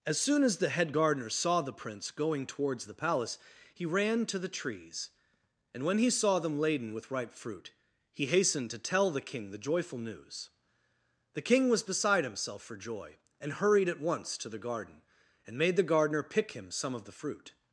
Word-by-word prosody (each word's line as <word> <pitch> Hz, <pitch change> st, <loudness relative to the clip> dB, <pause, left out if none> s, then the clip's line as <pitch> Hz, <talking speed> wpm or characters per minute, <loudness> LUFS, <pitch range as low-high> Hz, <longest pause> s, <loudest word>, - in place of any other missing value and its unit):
As 155 Hz, 0 st, 0 dB
soon 290 Hz, -, +4 dB
as 245 Hz, -9 st, +4 dB
the -, -, +1 dB
head 170 Hz, -4 st, +1 dB
gardener 150 Hz, -6 st, +2 dB
saw 175 Hz, +9 st, +3 dB
the 130 Hz, -5 st, -7 dB
Prince 105 Hz, -3 st, -8 dB
going 150 Hz, -3 st, -2 dB
towards 135 Hz, -4 st, -3 dB
the -, -, -14 dB
palace -, -, -1 dB, 0.4 s
he 175 Hz, -, -7 dB
ran 210 Hz, +7 st, +2 dB
to 200 Hz, -2 st, -3 dB
the 190 Hz, 0 st, -5 dB
trees, 90 Hz, -, -7 dB, 0.6 s
and 125 Hz, +4 st, -6 dB
when 190 Hz, +5 st, +3 dB
he 245 Hz, +2 st, +5 dB
saw 210 Hz, -6 st, +4 dB
them 160 Hz, -3 st, -2 dB
laden 145 Hz, -8 st, 0 dB
with 110 Hz, +4 st, -10 dB
ripe 125 Hz, -4 st, -4 dB
fruit -, -, -12 dB, 0.4 s
he 145 Hz, -, -2 dB
hastened 170 Hz, -, +4 dB
to 120 Hz, -, -7 dB
tell 190 Hz, -, +2 dB
the 135 Hz, -4 st, -3 dB
King 110 Hz, -8 st, -9 dB
the 105 Hz, -, -11 dB
joyful 160 Hz, +2 st, -2 dB
news. 110 Hz, -11 st, -10 dB, 0.8 s
The 150 Hz, -, -5 dB
King 250 Hz, -, +5 dB
was 225 Hz, -2 st, +4 dB
beside 200 Hz, 0 st, +3 dB
himself 105 Hz, -6 st, -5 dB
for -, -, -12 dB
joy, -, -, -10 dB, 0.3 s
and 145 Hz, 0 st, -5 dB
hurried 200 Hz, +1 st, +5 dB
at 170 Hz, -, -3 dB
once 165 Hz, +1 st, -2 dB
to 115 Hz, -, -8 dB
the 110 Hz, 0 st, -9 dB
garden 105 Hz, -10 st, -7 dB, 0.4 s
and 115 Hz, +5 st, -12 dB
made 175 Hz, +3 st, +4 dB
the 200 Hz, -, +5 dB
gardener 155 Hz, -3 st, +3 dB
pick 215 Hz, +9 st, -1 dB
him 95 Hz, -2 st, -13 dB
some 130 Hz, +9 st, -3 dB
of 120 Hz, -, -9 dB
the -, -, -17 dB
fruit. -, -, -9 dB
155 Hz, 205 wpm, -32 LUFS, 120-190 Hz, 0.8 s, he